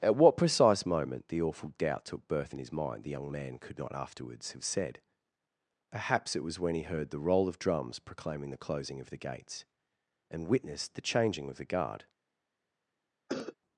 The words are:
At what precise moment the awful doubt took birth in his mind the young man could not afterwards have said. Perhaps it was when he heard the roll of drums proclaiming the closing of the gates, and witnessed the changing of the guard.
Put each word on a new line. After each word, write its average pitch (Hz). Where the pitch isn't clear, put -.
At 110
what 151
precise 127
moment 69
the 82
awful 78
doubt 76
took -
birth 73
in 67
his 64
mind 67
the 71
young 71
man 67
could -
not 67
afterwards 62
have 65
said. -
Perhaps -
it 69
was 82
when 85
he 80
heard 76
the 71
roll 92
of 87
drums 71
proclaiming 71
the 67
closing 69
of 64
the 69
gates, -
and 82
witnessed 90
the -
changing 90
of 65
the 67
guard. 64